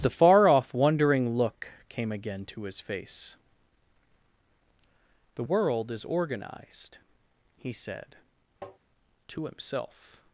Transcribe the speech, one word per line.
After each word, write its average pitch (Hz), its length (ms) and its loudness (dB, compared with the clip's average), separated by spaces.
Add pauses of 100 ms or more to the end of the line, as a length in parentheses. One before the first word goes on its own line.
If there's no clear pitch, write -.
The 131 80 2
far 190 380 8
off, 139 260 4
wondering 143 560 2
look 117 380 -2 (200)
came 113 240 -6
again 101 340 -8
to - 180 -14
his 98 160 -10
face. - 560 -8 (2000)
"The 123 80 -6
world 127 500 -2
is 110 140 -8
organized!" - 920 -8 (580)
he 127 160 -10
said, - 420 -10 (1160)
to 160 160 -8
himself. - 760 -10 (140)